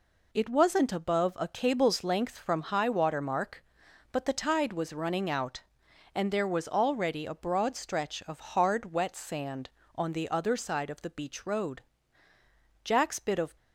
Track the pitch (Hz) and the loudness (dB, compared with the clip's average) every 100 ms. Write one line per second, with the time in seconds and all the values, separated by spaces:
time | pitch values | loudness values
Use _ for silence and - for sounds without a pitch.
0 | _ _ _ 214 220 262 349 381 262 180 | _ _ _ -2 2 4 6 6 2 0
1 | 165 170 180 - 175 - 247 254 240 180 | 2 4 2 0 -6 0 0 4 4 4
2 | 180 185 240 - - 160 156 202 226 202 | 0 0 0 -6 -2 -2 0 0 2 2
3 | 160 151 139 135 196 - _ _ - - | 2 2 -2 -2 -4 -10 _ _ -20 -20
4 | _ 254 269 269 269 320 277 170 160 151 | _ -2 -2 -2 0 2 2 -2 -4 -4
5 | 165 180 190 143 127 - _ _ _ - | -2 0 0 -2 -2 -8 _ _ _ -20
6 | - - 196 202 202 175 160 196 247 262 | -8 -2 0 2 2 0 0 0 2 2
7 | 170 156 156 156 175 180 233 - - 170 | -2 -2 -8 -6 0 0 0 -4 -4 -4
8 | 147 - - 156 - - 180 220 208 165 | -4 -8 -10 -14 -2 4 4 2 -2 -2
9 | 185 - - 151 139 135 131 _ _ - | -2 -6 -8 -6 -4 -6 -10 _ _ -6
10 | 165 160 160 165 190 240 - 156 143 147 | -4 -2 -2 -2 0 -2 -2 -4 -4 -8
11 | 170 - 143 - - 208 180 127 _ _ | -10 -8 -8 -8 -4 -2 -2 -8 _ _
12 | _ _ _ _ _ _ _ _ - 226 | _ _ _ _ _ _ _ _ 2 2
13 | 302 - - 185 160 - _ | 2 -2 -2 0 -2 -8 _